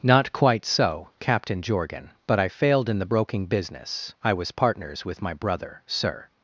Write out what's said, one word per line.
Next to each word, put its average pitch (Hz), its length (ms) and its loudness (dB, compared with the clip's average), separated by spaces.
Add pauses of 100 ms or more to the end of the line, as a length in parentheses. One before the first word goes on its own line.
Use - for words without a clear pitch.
"Not 131 280 6
quite 120 340 2
so, 80 440 0 (100)
Captain 104 420 0
Jorgan; 82 480 -4 (160)
but 107 140 2
I 95 100 2
failed 139 400 2
in 107 80 0
the 95 80 -2
broking 104 400 0
business. 87 680 -6 (100)
I 110 80 4
was 87 180 -2
partners 87 540 -2
with - 160 -6
my 87 140 -4
brother, 87 520 -4
sir. - 440 -4 (140)